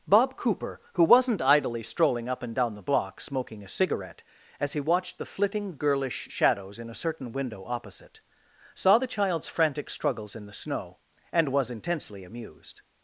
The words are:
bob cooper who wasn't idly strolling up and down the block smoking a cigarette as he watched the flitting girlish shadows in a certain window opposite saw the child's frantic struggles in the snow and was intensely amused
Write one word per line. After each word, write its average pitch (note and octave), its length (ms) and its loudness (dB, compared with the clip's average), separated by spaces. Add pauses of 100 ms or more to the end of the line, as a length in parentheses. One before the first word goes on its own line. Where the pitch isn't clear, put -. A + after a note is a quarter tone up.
bob G#3+ 280 4
cooper A#2+ 460 -4 (120)
who E3+ 100 4
wasn't A3+ 380 6
idly C3 420 2
strolling A#2+ 440 2
up - 140 -4
and A#2 140 -6
down A#2+ 180 0
the G#2 80 -10
block G2+ 400 0
smoking A#2+ 420 -4
a G2 40 -12
cigarette A2 560 -2 (360)
as C#3+ 140 2
he D3 60 2
watched E3 380 0
the C#3+ 80 -6
flitting G3+ 520 -2
girlish C#3 520 0
shadows G#2 500 0
in A#2 100 -8
a A2+ 60 -10
certain D#3 360 -4
window A2+ 340 -6
opposite A#2 560 -6 (520)
saw G3 240 4
the A#3+ 120 0
child's F#3 400 -2
frantic D3+ 420 0
struggles A2 460 -2
in G#2 100 -8
the G2+ 80 -10
snow A2 440 -2 (340)
and D#3+ 180 2
was C3 200 2
intensely A2+ 540 -4
amused F#2 580 -12 (220)